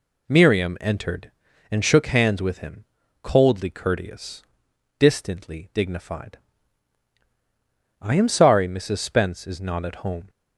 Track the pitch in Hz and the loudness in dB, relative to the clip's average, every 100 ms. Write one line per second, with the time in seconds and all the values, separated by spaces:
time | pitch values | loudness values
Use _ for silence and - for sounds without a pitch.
0 | _ _ _ 147 170 98 87 87 107 101 | _ _ _ 4 6 4 -2 -4 -4 -4
1 | - 90 - _ _ _ _ 107 - 156 | -6 -8 -12 _ _ _ _ -4 2 2
2 | - 127 113 98 92 - 80 85 _ _ | 4 0 2 0 -4 -6 -14 -16 _ _
3 | _ _ - 135 135 101 95 - 95 90 | _ _ 0 4 4 2 -6 -6 -6 -6
4 | 90 - - - _ _ _ _ _ _ | -8 -16 -18 -20 _ _ _ _ _ _
5 | 147 - - 90 - 82 87 104 92 87 | 2 2 -10 -12 -12 -16 -8 -6 -4 -6
6 | - 82 - - _ _ _ _ _ _ | -10 -14 -14 -20 _ _ _ _ _ _
7 | _ _ _ _ _ _ _ _ _ _ | _ _ _ _ _ _ _ _ _ _
8 | 101 151 226 - 151 104 90 92 - 101 | -2 0 0 6 6 6 0 -6 -6 -6
9 | - 120 95 85 - 87 92 85 87 - | -2 0 0 -4 -10 -8 -6 -6 -6 -8
10 | 98 87 98 _ _ | -8 -8 -12 _ _